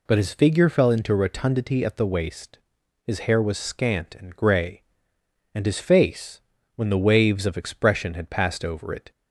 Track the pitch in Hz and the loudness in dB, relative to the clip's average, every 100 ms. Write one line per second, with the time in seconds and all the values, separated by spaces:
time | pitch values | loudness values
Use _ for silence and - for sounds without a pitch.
0 | - 107 95 - 151 160 170 - 123 117 | 2 0 0 2 2 4 2 4 2 2
1 | 90 101 95 - 135 127 120 131 107 - | 0 0 0 -2 -2 -2 -2 -4 -4 -2
2 | 104 90 82 - - _ _ _ _ _ | -2 -2 -4 -10 -20 _ _ _ _ _
3 | - 104 - 113 104 101 - - 123 95 | -8 -6 0 2 2 -4 -8 -4 -2 -2
4 | 80 - 92 - 107 95 87 - _ _ | -6 -16 -18 0 2 2 0 -10 _ _
5 | _ _ _ _ _ - 98 - - 185 | _ _ _ _ _ -4 -2 -4 2 4
6 | 98 - - - _ _ _ - 110 95 | 4 -2 -18 -20 _ _ _ -6 -2 2
7 | 101 110 110 98 98 - - - 113 101 | 4 4 4 2 -4 -6 -12 0 0 2
8 | 92 85 82 - 92 - 85 80 82 - | -6 -8 -8 -2 -2 -4 -8 -8 -10 -12
9 | - _ _ | -12 _ _